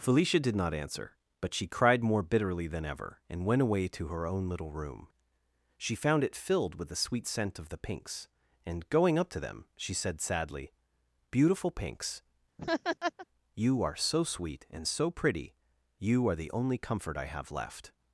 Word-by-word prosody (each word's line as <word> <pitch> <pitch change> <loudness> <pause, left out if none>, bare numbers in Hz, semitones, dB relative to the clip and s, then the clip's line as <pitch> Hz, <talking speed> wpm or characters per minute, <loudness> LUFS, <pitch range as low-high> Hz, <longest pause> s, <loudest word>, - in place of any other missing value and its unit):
Felicia 160 +7 +6
did 125 -7 +1
not 85 -5 +1
answer, 75 -3 -6 0.3
but - - -3
she - - -1
cried 120 0 +6
more 110 -2 +4
bitterly 90 -2 +1
than 80 -1 -5
ever, 70 -2 -8
and 85 +2 -5
went 120 +6 +5
away 100 -7 +3
to 85 -2 -7
her 85 -1 -4
own 95 +2 -2
little 80 -3 -6
room. 75 -3 -9 0.7
She 115 - -3
found 150 -1 +5
it - - 0
filled 185 - 0
with 85 - -7
the 85 - -10
sweet 120 +5 0
scent 100 -5 -2
of 80 - -13
the - - -9
pinks, - - -7 0.4
and, 85 0 -7
going 165 +1 +6
up 180 0 0
to - - -6
them, - - -9
she - - -5
said 85 -5 -1
sadly: 75 -6 -2 0.6
"Beautiful 170 +6 +4
pinks, - - -5 1.3
you 120 +3 +3
are - - -1
so 160 +2 +4
sweet 85 - -5
and 80 0 -7
so 150 - +2
pretty, 175 - 0 0.4
you 120 +4 +3
are - - +1
the 80 -2 -7
only 125 +2 0
comfort 80 -12 -4
I 65 - -3
have - - -8
left. - - -8
100 Hz, 180 wpm, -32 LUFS, 85-125 Hz, 1.3 s, Felicia